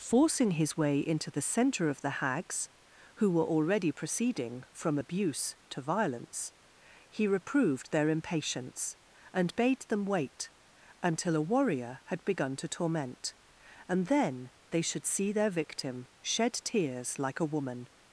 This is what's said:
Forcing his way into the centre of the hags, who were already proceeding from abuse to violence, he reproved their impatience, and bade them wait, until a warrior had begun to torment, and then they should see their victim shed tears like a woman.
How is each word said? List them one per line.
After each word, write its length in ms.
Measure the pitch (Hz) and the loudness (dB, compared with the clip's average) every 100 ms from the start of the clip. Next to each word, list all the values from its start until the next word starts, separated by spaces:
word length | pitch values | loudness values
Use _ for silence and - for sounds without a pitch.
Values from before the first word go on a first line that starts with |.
Forcing 560 | - 233 320 - 226 160 | 4 6 6 4 2 4
his 180 | 151 | 0
way 240 | - 147 143 | 2 2 2
into 300 | 147 160 - | 2 -2 -2
the 140 | 147 | -4
centre 440 | - - 262 - 160 | 0 2 2 2 0
of 140 | 135 | 0
the 220 | 139 - | -4 -2
hags, 460 | 139 135 - - - - - - - - | -2 -2 -4 -6 -6 -12 -20 -20 -20 0
who 140 | 208 | 2
were 140 | 170 | 4
already 480 | 160 160 156 208 175 | 2 2 2 2 0
proceeding 720 | - 160 - 240 233 117 123 - | -2 -6 0 0 0 -6 -8 -14
from 260 | - 170 147 | -4 -2 0
abuse 600 | 135 175 196 - - - - | -2 -2 -2 -2 -8 -10 -12
to 100 | - | -8
violence, 720 | 135 190 196 120 - - - - - - - - - | -2 0 0 -2 -8 -10 -10 -14 -20 -20 -20 -20 -14
he 160 | - 214 | 0 2
reproved 640 | 196 - 285 208 131 - | 2 2 2 4 2 0
their 180 | 156 151 | 2 2
impatience, 880 | 160 - 165 - 139 127 - - - - - - | 2 0 -4 -2 -6 -8 -8 -10 -10 -20 -20 -4
and 200 | 190 180 - | 0 0 2
bade 240 | 240 262 - | 2 2 -2
them 160 | 214 | -2
wait, 460 | 196 196 131 - - - - - - - | 0 0 -2 -6 -14 -14 -20 -20 -20 -2
until 320 | 175 160 180 | -2 0 0
a 60 | 156 | 0
warrior 580 | 160 247 269 135 120 131 | 2 2 2 0 -4 -10
had 180 | - 180 | -8 -4
begun 320 | - 185 135 | -2 -2 -2
to 140 | 135 156 | -4 -8
torment, 680 | - 170 165 131 - - - - - - - - | -2 0 0 -4 -8 -12 -12 -20 -20 -20 -20 -2
and 180 | 180 180 | 0 2
then 440 | 294 202 127 127 - - | 2 2 -2 -12 -18 -4
they 100 | 170 | -2
should 240 | 160 160 | 0 -4
see 280 | - - 196 | -4 0 0
their 180 | 208 214 | 2 2
victim 560 | 170 151 - 139 123 123 - | 0 -4 -6 -6 -8 -12 -10
shed 320 | - - 233 | -4 0 0
tears 680 | - - 226 151 123 123 - | 0 -2 0 0 -2 -6 -2
like 220 | 135 - | -2 0
a 100 | 160 | -2
woman. 380 | 151 135 123 123 - - | 0 -2 -6 -12 -18 -20